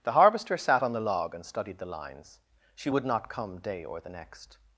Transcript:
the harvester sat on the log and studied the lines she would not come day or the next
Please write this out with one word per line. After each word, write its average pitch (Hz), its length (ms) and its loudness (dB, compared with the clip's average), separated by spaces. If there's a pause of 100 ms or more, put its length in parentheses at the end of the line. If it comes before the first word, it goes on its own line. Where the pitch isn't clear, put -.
the 113 100 -2
harvester 190 440 6
sat 135 240 4
on 120 120 0
the 117 60 -2
log 90 360 -2
and 85 100 -12
studied 98 320 -8
the 92 80 -10
lines 76 540 -12 (340)
she - 160 -6
would 135 160 2
not 117 240 0
come 101 300 -6
day 92 260 -6
or 76 160 -8
the 87 100 -14
next - 500 -16 (180)